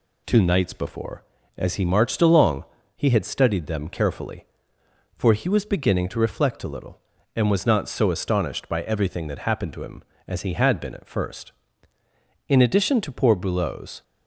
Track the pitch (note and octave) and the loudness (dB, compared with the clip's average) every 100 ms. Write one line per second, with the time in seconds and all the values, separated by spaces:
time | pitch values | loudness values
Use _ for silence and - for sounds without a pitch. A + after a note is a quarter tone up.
0 | _ _ - A#2+ F2 F2+ F2+ - D2 - | _ _ 2 4 4 2 0 -6 -8 -8
1 | - - _ _ _ - F#2+ - F2+ F#2+ | -12 -12 _ _ _ -4 -4 0 0 2
2 | B2 - E3 E3 G2 C#2+ - _ _ _ | 2 2 4 6 4 0 -10 _ _ _
3 | C#3+ A#2 - - B2+ G2 D#2 D#2 D2+ - | 2 2 0 0 2 2 -2 -6 -6 -2
4 | G#2 - A#1 G1+ _ _ _ _ _ _ | -2 -2 -10 -10 _ _ _ _ _ _
5 | _ _ A#2 G#2+ F3 G3+ - F3+ B2 F#2 | _ _ 2 2 2 -2 0 -2 2 2
6 | F2+ A#2 A2+ - C#3+ - D#2+ C#2 - - | 0 0 -2 0 -2 -2 -8 -8 -12 -20
7 | _ _ _ - G#2+ G2 A#2+ G#2+ - - | _ _ _ -2 2 2 2 2 0 0
8 | G2+ E2+ - G#2 D#2+ - - E2+ F2+ G#2+ | 0 0 -2 0 0 -6 -6 -6 -4 0
9 | F#2+ F2+ D#2 D2 - A2 E2+ D2+ A#1+ G#1+ | 0 -2 -6 -6 -4 -4 -4 -8 -12 -14
10 | _ _ - F#2 F#2+ E2+ C3+ F#2+ C#2 G#1+ | _ _ -10 -6 -4 0 0 0 -6 -10
11 | - G#2+ E2 - - _ _ _ _ _ | -8 -6 -6 -10 -20 _ _ _ _ _
12 | _ _ _ _ _ C3+ B2 F3+ - C4 | _ _ _ _ _ 4 4 2 2 -2
13 | - - B2 G2 F#2+ F2+ D#2+ G1+ - - | -2 0 2 2 0 -2 -2 -6 -14 -18
14 | _ _ | _ _